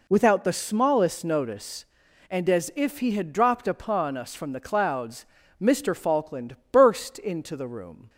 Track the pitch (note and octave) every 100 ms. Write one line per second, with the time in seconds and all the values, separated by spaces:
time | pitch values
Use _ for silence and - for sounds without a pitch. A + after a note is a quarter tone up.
0 | _ G3+ A3+ G3+ - - - G#3+ C4+ C4+
1 | E3+ - E3+ D#3 A#2+ G#2 - - - _
2 | _ _ _ F#3 F3+ F3+ E3+ C#4+ C#4 -
3 | B3 G#3 E3 D3 A#3+ A#3+ - - - G3+
4 | D3+ C3 A2+ - D3 C3 - G#3 F#3 C3
5 | A#2 A#2+ - _ _ _ G#3 C#4 - E3+
6 | E3+ D#3 D3+ C#3 A#2+ C3 _ B3 B3+ -
7 | - - G#3+ E3 D3+ D3+ B2+ A#2+ F2+ -
8 | A2+